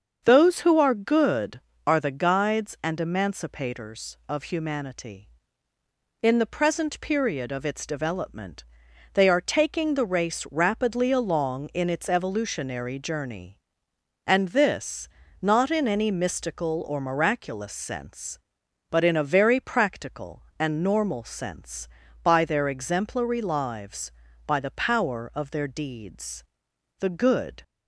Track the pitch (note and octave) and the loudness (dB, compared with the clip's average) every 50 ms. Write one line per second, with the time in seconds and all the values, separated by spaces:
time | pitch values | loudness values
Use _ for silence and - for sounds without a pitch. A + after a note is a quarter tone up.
0 | _ _ _ _ _ A#3 B3 C#4 E4 F4+ - - - F4 D#4+ D#4+ D4 C4+ B3 G#3 | _ _ _ _ _ 8 8 8 8 6 4 4 2 4 6 6 6 4 2 0
1 | G3 - D4 D#4+ D4+ G#3+ C#3+ A2+ G#2 F#2+ - B2 _ _ _ _ _ D3 D#3+ D#3 | 0 2 2 4 4 4 2 0 -2 -4 -8 -16 _ _ _ _ _ 2 2 2
2 | C#3+ C#3+ C3+ C#3 F3 F3 F#3 G3 G3+ G#3+ G#3+ A3 G#3+ - - _ - D#3+ D#3+ D#3 | 2 -2 -2 0 2 2 4 4 2 0 0 -2 -4 -6 -12 _ -6 -4 -2 -2
3 | E3 E3+ F3 F#3 G3 G3+ G3 - - F3+ - - C#3 B2 B2 - A2 G#2+ A2 - | -4 -2 0 0 -2 -2 -2 -6 -10 -10 -8 -6 -6 -6 -6 -8 -12 -14 -14 -14
4 | - - - _ _ - D3 C#3+ - - F3+ E3 D#3+ D#3 D3+ D3 C#3+ C3+ B2 - | -14 -14 -16 _ _ -6 -6 -6 -4 -4 -6 -4 -4 -4 -4 -6 -6 -8 -12 -12
5 | - A#2 G2+ F#2+ G2 _ _ _ _ _ _ _ _ _ _ _ _ _ _ _ | -14 -14 -14 -16 -20 _ _ _ _ _ _ _ _ _ _ _ _ _ _ _
6 | _ _ _ _ - A3+ A#3 A#3 A3+ - - - D4+ D4+ D4+ - D#4+ D4+ - - | _ _ _ _ 2 2 4 4 0 -2 0 2 2 2 2 0 -4 -4 -4 -8
7 | - - D4+ C#4+ C4+ A#3 D#3+ C3+ B2 A#2+ C#3 C3+ C3+ D3+ C#3+ - - - D3+ C3+ | -4 -2 0 0 0 0 -2 -4 -4 -4 -6 -4 -4 -4 -6 -6 -8 -8 -6 -2
8 | D#3 D#3+ F3+ F#3+ C#3+ - - A#2 G#2 F2+ - - - - - _ _ _ _ - | -2 -2 -2 -4 -6 -8 -8 -12 -12 -12 -14 -16 -20 -20 -20 _ _ _ _ -20
9 | - _ _ G3 G3 F#3+ F3 F3 - - - D#4 D4+ D4+ - E4+ D#4+ D#4 D4 C#4 | -20 _ _ 6 6 6 6 4 2 0 2 2 2 2 0 -2 -2 0 0 0
10 | A#3+ F#3 F#3 F3 E3+ E3+ - - - - C3+ D3+ E3+ F#3+ A3 - C4 A#3+ G#3+ A#3+ | 0 0 0 0 0 -2 -4 -8 -10 -6 0 2 2 2 2 0 -2 -2 0 0
11 | B3 B3+ C4+ B3+ A#3+ G3 E3 D3+ C#3+ C3 B2+ C3+ D3 - - - F3 F3 E3+ E3 | 0 2 2 0 2 2 0 2 0 0 -2 -4 -8 -6 -4 -2 0 0 -2 -4
12 | - - F3+ F3+ F3+ F#3 F#3+ A3 A3+ - - - C#3 C3 B2+ B2 B2 B2 C3 C#3 | 0 0 0 2 0 0 -2 -2 -4 -2 -4 -6 -4 -4 -4 -6 -6 -6 -8 -8
13 | C#3 - D#3+ D3+ C#3 B2+ A2+ F#2+ F2 F2+ G2 _ _ _ _ _ _ _ _ _ | -6 -6 -4 -4 -4 -6 -8 -10 -12 -16 -18 _ _ _ _ _ _ _ _ _
14 | _ _ _ _ _ - F#3+ F#3+ G3 F3 F#3 C4 D4 A3+ A#2 F#2+ - - - - | _ _ _ _ _ 4 4 4 4 2 4 4 4 4 2 -2 -6 -10 -12 -14
15 | - - _ - - - - - - G3 G#3+ A#3+ C4 C4+ D#4+ D#4+ C#4+ A3+ G3+ G#3 | -14 -18 _ -20 -20 -20 -14 -4 2 4 4 4 4 2 0 0 2 0 0 0
16 | G#3+ A3 G3 F3 F3 F3+ - - - E3+ - - F3 D#3+ D#3+ E3 F3+ - D3 C#3+ | 0 0 0 0 -2 -2 -2 -4 -6 -8 -6 -4 -4 -2 -2 -4 -4 -4 -4 -4
17 | C3+ C3 C3 C#3+ D#3 F#3+ A#3+ - - - B2 G#2 G#2 G2+ - - - - G#2 D2+ | -4 -4 0 2 2 2 2 -2 -6 -10 -8 -8 -8 -10 -10 -12 -8 -8 -8 -8
18 | C#2+ - - - - - - _ _ _ _ _ _ _ _ _ _ _ - E3 | -8 -12 -16 -14 -14 -14 -14 _ _ _ _ _ _ _ _ _ _ _ 0 4
19 | F3 F3 E3 D#3 D3 C#3 D#3+ F#3+ G#3 A3+ B3 C4 _ - - B3 G#3+ F#3+ - - | 4 4 2 2 0 4 4 6 6 6 4 2 _ -2 2 2 2 2 0 -10
20 | - C3+ - - G#2 E2+ - - - - _ _ D#3 D#3 D3+ D3+ E3+ F#3+ G3+ G#3+ | -14 -14 -12 -12 -14 -14 -14 -18 -20 -20 _ _ -2 -2 0 0 0 0 2 0
21 | G#3+ G3 C#3+ A#2+ A#2 - - - C3 G#2+ D#2+ - - - - - - - - - | 0 -2 -4 -6 -8 -12 -10 -8 -8 -8 -8 -10 -16 -14 -14 -14 -14 -16 -20 -20
22 | - - - - - E3+ E3 E3 E3 - D#3 D3 C#3+ C#3+ C#3 C3 C3 - F3 F3+ | -20 -20 -20 0 4 6 6 6 4 2 0 0 0 0 -4 -6 -4 -2 0 -2
23 | G#3 G#3 - B3+ A#3+ A#3 A#3+ A#3+ A3 F#3 D#3 D3 C3+ B2 A#2 G#2+ G2+ G2+ - - | -2 -2 -4 -4 -2 -2 -2 -4 -2 -2 -2 -2 -2 -4 -6 -8 -10 -12 -12 -12
24 | - - - - - - - _ - - D3+ C#3 C3 C3+ _ - - - A#3+ A#3 | -12 -12 -14 -20 -20 -20 -20 _ -4 -2 -2 -2 -2 -6 _ -4 -2 0 2 0
25 | F#3+ C#3 B2 A#2 A#2 A#2+ - D3 D3 C#3 - D3+ D3 C#3 B2+ D#3 D3+ C3+ B2+ A2+ | 0 -2 -4 -6 -8 -8 -6 -6 -6 -4 -4 -4 -4 -4 -4 -8 -8 -8 -8 -12
26 | G#2+ F#2 - - - - - - _ _ _ _ _ _ _ _ _ _ _ _ | -12 -14 -14 -14 -14 -12 -12 -14 _ _ _ _ _ _ _ _ _ _ _ _
27 | - F#3+ F3 E3 A#3 C4 A#3+ C#3+ F2+ C#2 - - - _ _ _ _ | -4 -4 -2 2 2 2 2 2 -2 -6 -10 -16 -20 _ _ _ _